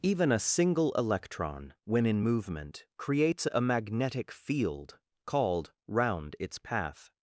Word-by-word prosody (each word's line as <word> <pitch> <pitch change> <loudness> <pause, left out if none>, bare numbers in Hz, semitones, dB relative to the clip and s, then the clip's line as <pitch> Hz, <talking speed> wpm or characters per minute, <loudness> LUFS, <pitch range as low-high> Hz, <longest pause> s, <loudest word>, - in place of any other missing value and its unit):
Even 180 -6 +4
a 115 - +4
single 175 - +4
electron, 75 - -3
when 115 +1 +3
in 105 -2 +2
movement, 95 -10 -2
creates 155 +4 +2
a - - +2
magnetic 120 +1 0
"field," 100 - -3 0.3
called, 90 - 0 0.2
round 105 -10 0
its - - -6
path. - - -5
115 Hz, 125 wpm, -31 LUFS, 90-140 Hz, 0.3 s, Even